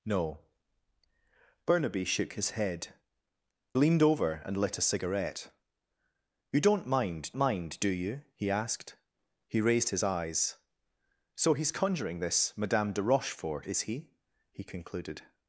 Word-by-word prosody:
"No." 85 Hz, -8 st, -1 dB, 1.3 s
Burnaby 150 Hz, -, +2 dB
shook -, -, 0 dB
his -, -, 0 dB
head. 95 Hz, -6 st, -4 dB, 0.8 s
Leaned 155 Hz, +4 st, +5 dB
over 80 Hz, -, +3 dB
and 95 Hz, +1 st, -5 dB
lit 100 Hz, -2 st, 0 dB
a -, -, -7 dB
cigarette. -, -, 0 dB, 1.0 s
"You 145 Hz, -, +3 dB
don't 205 Hz, -3 st, +4 dB
mind 95 Hz, -, -1 dB
mind, 100 Hz, -, -1 dB
do 100 Hz, -, +2 dB
you?" 95 Hz, +9 st, -4 dB
he 100 Hz, -, -3 dB
asked. 105 Hz, +3 st, -2 dB, 0.5 s
He 110 Hz, -, 0 dB
raised 115 Hz, +1 st, +4 dB
his 95 Hz, -, 0 dB
eyes. 85 Hz, -5 st, 0 dB, 0.8 s
"So 160 Hz, -, +5 dB
he's 150 Hz, 0 st, +1 dB
conjuring 180 Hz, -, -1 dB
this 85 Hz, -1 st, +2 dB
Madame 105 Hz, 0 st, +1 dB
de 100 Hz, -, -1 dB
Rochefort, 90 Hz, -, 0 dB
is -, -, +1 dB
he?" -, -, -8 dB, 0.4 s
he -, -, -11 dB
concluded. 90 Hz, -1 st, -9 dB
105 Hz, 130 wpm, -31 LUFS, 90-135 Hz, 1.3 s, Leaned